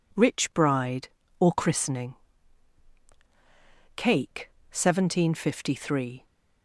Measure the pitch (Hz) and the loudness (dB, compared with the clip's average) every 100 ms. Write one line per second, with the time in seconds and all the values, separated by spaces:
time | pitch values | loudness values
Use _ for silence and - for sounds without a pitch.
0 | _ - 247 - - - 151 135 127 127 | _ 2 2 2 -4 2 4 4 -2 -6
1 | - _ _ _ 180 - 175 - - 127 | -10 _ _ _ 2 4 -2 -2 -4 -6
2 | 123 - _ _ _ _ _ _ - - | -8 -14 _ _ _ _ _ _ -20 -20
3 | _ _ _ _ _ _ - - _ - | _ _ _ _ _ _ -20 -20 _ -4
4 | 233 170 123 - - _ _ - 180 175 | 0 0 -2 -12 -18 _ _ -2 0 2
5 | 185 - 165 156 156 - - 131 - 139 | 0 2 0 0 -4 -4 -6 -6 -4 -4
6 | 123 127 _ _ _ _ | -4 -12 _ _ _ _